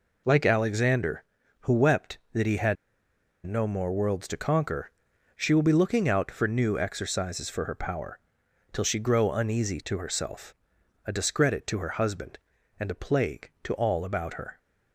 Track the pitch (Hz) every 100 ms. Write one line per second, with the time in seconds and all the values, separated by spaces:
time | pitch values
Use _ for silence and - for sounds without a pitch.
0 | _ _ - 143 98 110 113 104 123 131
1 | 82 - _ _ _ _ - 120 143 123
2 | _ - _ 113 110 104 110 101 _ _
3 | _ _ _ _ 90 110 107 98 90 95
4 | 104 95 - - - 160 156 73 - _
5 | _ _ _ - - 156 156 156 185 240
6 | 170 98 - - 110 117 113 80 90 -
7 | 95 - 92 85 73 - 82 - - 85
8 | 60 - _ _ _ _ _ - 104 110
9 | 113 117 104 87 110 113 104 80 - 95
10 | 87 - 57 - - _ _ _ _ _
11 | - 101 - - 143 92 - 104 85 -
12 | 110 92 65 - _ _ _ _ 98 90
13 | - 143 95 64 - _ - - 113 87
14 | 90 98 82 - - - _ _ _